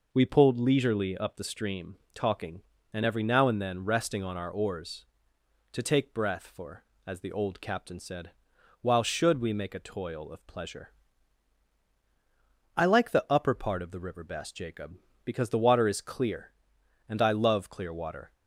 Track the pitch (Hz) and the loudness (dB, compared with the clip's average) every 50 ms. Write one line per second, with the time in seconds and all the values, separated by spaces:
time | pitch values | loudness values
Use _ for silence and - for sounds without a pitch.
0 | _ _ _ 131 127 - - 147 143 135 120 120 120 131 135 139 123 123 107 101 | _ _ _ 2 2 6 8 8 8 8 6 4 2 2 4 4 4 2 2 0
1 | 98 95 92 90 107 104 _ - 98 - - - 110 101 95 92 85 85 95 _ | 0 -2 -2 -4 -6 -6 _ -8 -12 -12 -8 -6 -6 -4 -4 -6 -8 -12 -16 _
2 | _ _ _ - - 113 104 - 90 82 82 - _ _ _ _ _ _ - 107 | _ _ _ -2 0 0 0 0 -6 -12 -12 -14 _ _ _ _ _ _ -6 -2
3 | 107 113 107 113 107 110 120 131 135 127 113 101 98 95 92 90 95 98 110 113 | -2 0 0 0 0 2 4 4 4 4 2 0 -2 -4 -6 -6 -2 0 0 0
4 | - - - 101 95 92 90 87 87 87 87 101 104 101 90 82 78 - - - | -2 -4 -6 -6 -4 -6 -6 -6 -8 -6 -2 -2 -2 -2 -2 -6 -10 -14 -16 -16
5 | _ _ _ _ _ _ _ _ _ _ _ _ _ _ - - 117 - 156 143 | _ _ _ _ _ _ _ _ _ _ _ _ _ _ -10 -8 -2 0 0 0
6 | - _ _ 117 107 101 92 85 - - _ - 90 71 76 - _ _ _ _ | 0 _ _ -2 -2 -2 -2 -4 -10 -18 _ -14 -14 -14 -14 -18 _ _ _ _
7 | _ 95 95 87 - 95 85 101 104 98 90 - - - 98 90 _ - 90 87 | _ -10 -10 -8 -8 -8 -4 -2 -2 -4 -4 -8 -8 -6 -6 -6 _ -10 -14 -14
8 | - - 92 90 85 - _ _ _ _ _ _ _ _ _ _ - 120 120 120 | -12 -12 -12 -12 -12 -16 _ _ _ _ _ _ _ _ _ _ 0 2 4 4
9 | 113 - - - 165 170 165 131 117 113 107 104 101 95 - 92 _ - - 101 | 2 0 0 4 4 4 4 4 0 0 0 -2 -4 -6 -8 -12 _ -10 -10 -8
10 | 92 85 80 78 78 - 95 - _ - - 92 85 80 - - - - _ _ | -6 -6 -8 -8 -10 -12 -14 -16 _ -14 -10 -10 -10 -10 -12 -16 -18 -18 _ _
11 | _ _ _ _ _ _ _ _ _ _ _ _ _ _ _ _ _ _ _ _ | _ _ _ _ _ _ _ _ _ _ _ _ _ _ _ _ _ _ _ _
12 | _ _ _ _ _ _ _ _ _ _ _ _ _ _ _ - 170 180 208 240 | _ _ _ _ _ _ _ _ _ _ _ _ _ _ _ 2 4 6 6 4
13 | 240 - - 151 - - 143 147 - 139 120 - - 113 98 90 87 85 95 92 | 4 4 0 0 2 4 2 4 4 2 0 0 -2 -2 -2 -2 -4 -6 -10 -10
14 | 87 92 82 87 82 80 87 78 76 - - - 92 82 78 - 76 76 90 - | -10 -10 -10 -12 -10 -8 -8 -8 -8 -10 -10 -10 -10 -10 -10 -12 -14 -14 -16 -20
15 | _ _ _ _ _ - 117 - 123 - - 113 110 120 123 120 113 104 98 - | _ _ _ _ _ -6 -2 -2 -2 0 0 4 6 6 6 8 6 2 2 0
16 | - - - - 131 113 90 - - - _ _ _ _ _ _ _ _ _ _ | -6 -12 -4 -2 0 0 0 -4 -10 -18 _ _ _ _ _ _ _ _ _ _
17 | _ - 110 107 117 110 107 107 113 113 110 101 90 - - - 95 85 82 85 | _ -8 0 2 2 4 4 4 4 4 4 2 -2 -6 -10 -8 -8 -8 -6 -6
18 | 82 78 - 69 - - _ _ _ | -8 -8 -8 -10 -16 -18 _ _ _